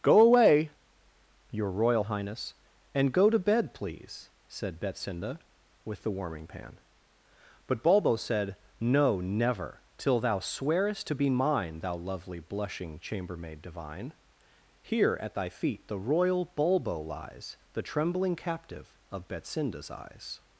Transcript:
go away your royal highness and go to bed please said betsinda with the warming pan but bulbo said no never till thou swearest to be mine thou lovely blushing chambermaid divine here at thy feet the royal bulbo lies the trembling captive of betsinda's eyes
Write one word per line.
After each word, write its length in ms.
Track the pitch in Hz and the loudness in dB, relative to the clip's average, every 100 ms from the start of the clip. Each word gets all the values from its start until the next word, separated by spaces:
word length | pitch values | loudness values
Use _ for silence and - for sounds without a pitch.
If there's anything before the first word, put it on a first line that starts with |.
go 160 | 131 190 | 8 8
away 520 | 226 247 220 151 156 - _ _ _ _ _ _ _ | 10 8 8 6 4 -8 _ _ _ _ _ _ _
your 200 | 107 101 | -2 -2
royal 340 | 92 117 113 | 2 4 4
highness 500 | 104 107 101 98 - - _ _ _ | 2 -2 -4 -6 -12 -14 _ _ _
and 200 | 139 139 | 0 2
go 160 | 165 208 | 6 6
to 80 | 214 | 4
bed 380 | 190 226 165 | 2 2 0
please 560 | - 95 80 - - - _ _ | -6 -6 -6 -14 -18 -20 _ _
said 320 | - 104 80 | -8 -8 -4
betsinda 600 | 101 - - 87 104 160 _ _ _ _ | -6 -6 -8 -6 -6 -8 _ _ _ _
with 160 | - 104 | -10 -6
the 100 | 110 | -4
warming 360 | 95 87 80 80 | -4 -6 -8 -10
pan 320 | - 57 - _ _ _ _ _ _ - - - | -14 -14 -18 _ _ _ _ _ _ -20 -20 -4
but 160 | 120 | 0
bulbo 340 | 165 202 156 113 | 4 4 4 0
said 400 | - 110 98 92 _ _ | 0 -2 -2 -6 _ _
no 420 | 117 143 143 98 | 2 4 4 2
never 600 | 92 104 120 104 80 - _ - | 0 0 0 0 -8 -12 _ -4
till 220 | 147 123 | 0 2
thou 200 | 117 98 | 2 -2
swearest 680 | - - 135 170 202 208 - | -4 -4 0 0 0 -4 -6
to 80 | |
be 140 | 135 139 | 0 2
mine 500 | 127 139 135 87 80 | 2 2 0 -2 -4
thou 160 | 90 | -6
lovely 440 | 87 90 95 92 87 | -4 -4 -6 -6 -10
blushing 580 | 78 101 101 - 85 78 | -6 -6 -6 -6 -10 -10
chambermaid 640 | - 101 90 85 82 78 | -8 -6 -6 -8 -10 -10
divine 520 | 87 85 78 80 123 - _ _ _ _ _ _ | -12 -10 -10 -10 -12 -14 _ _ _ _ _ _
here 360 | - 233 156 85 | -4 2 2 2
at 160 | 107 | -4
thy 160 | - 90 | -4 -6
feet 380 | - 160 104 - | -2 -4 -4 -6
the 100 | 101 | -6
royal 480 | 107 160 180 180 175 | 0 2 2 0 -4
bulbo 540 | - 156 185 113 82 | -2 2 2 0 -6
lies 580 | 78 78 78 - - - _ | -6 -8 -10 -14 -16 -18 _
the 100 | - | -8
trembling 540 | - 151 165 180 185 170 | -4 -2 0 0 -2 -2
captive 640 | 180 165 - 82 - _ _ | -4 -6 -8 -14 -14 _ _
of 180 | 95 92 | -10 -6
betsinda's 600 | 87 - 156 143 76 - | -8 -6 -4 -4 -6 -10
eyes 520 | - - - - - _ | -12 -14 -16 -16 -16 _